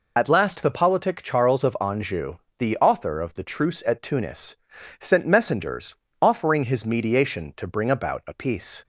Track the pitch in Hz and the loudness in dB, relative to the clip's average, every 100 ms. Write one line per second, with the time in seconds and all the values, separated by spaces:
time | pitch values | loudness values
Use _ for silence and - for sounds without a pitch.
0 | _ 120 120 170 202 - 147 - 180 185 | _ -2 2 2 2 0 -2 2 2 2
1 | 190 180 - 127 123 131 135 110 98 104 | 0 -4 -2 2 4 4 2 0 -2 -2
2 | 98 90 69 82 _ _ 117 107 165 233 | -4 -4 -4 -10 _ _ -2 4 4 4
3 | 92 76 85 - 92 - 156 165 - 117 | -2 -4 -6 -8 -10 -2 -2 0 -2 -2
4 | - 139 82 - - - _ - - - | -2 -4 -4 -8 -12 -14 _ -20 -20 -10
5 | - 180 - 208 - 120 80 64 - - | 2 2 4 2 4 -4 -4 -8 -10 -18
6 | _ _ 196 233 160 156 120 127 110 117 | _ _ 2 2 0 0 0 -2 0 0
7 | 110 123 139 - 76 - 92 107 113 135 | 2 2 2 -2 -10 -10 -6 -2 0 0
8 | - 67 - - 131 98 - - | -2 -6 -10 -8 -4 -4 -6 -12